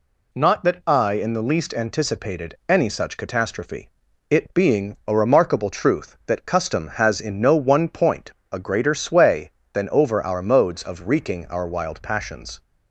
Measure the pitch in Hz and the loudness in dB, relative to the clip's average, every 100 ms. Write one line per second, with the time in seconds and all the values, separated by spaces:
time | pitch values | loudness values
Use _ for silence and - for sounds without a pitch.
0 | _ _ _ 127 156 208 175 175 - 143 | _ _ _ 0 2 2 0 -2 2 2
1 | 104 104 107 113 113 160 - 127 113 151 | 2 0 -2 -4 -2 -2 -2 -6 -4 -4
2 | 147 107 110 87 85 - - 185 113 - | -2 -4 -6 -8 -8 -12 0 2 2 -2
3 | 80 - 98 120 110 - 87 73 - _ | -6 -6 -4 -2 -2 -6 -10 -12 -12 _
4 | _ _ _ 160 - - 185 104 101 - | _ _ _ 0 2 2 2 2 -2 -10
5 | - 107 107 147 170 127 101 - 143 82 | -2 0 4 4 4 0 -2 0 0 0
6 | - _ - 113 - 180 - 95 78 - | -6 _ -4 -4 0 -2 0 -4 -4 0
7 | 110 101 107 98 123 156 127 143 165 - | 0 0 -6 0 2 4 4 2 2 0
8 | 165 95 - _ _ 95 92 101 127 151 | 0 0 -10 _ _ -10 -2 0 0 -2
9 | - 170 143 80 78 _ _ 104 101 143 | 0 6 6 4 -6 _ _ -6 0 2
10 | 143 107 76 92 98 131 95 87 - 90 | 2 0 -2 -4 2 2 2 -4 -12 -10
11 | 92 156 - 87 82 90 87 87 80 78 | -2 -2 -2 -8 -6 -6 -4 -4 -6 -8
12 | - 107 - 65 - - _ _ _ | -6 -6 -6 -12 -14 -18 _ _ _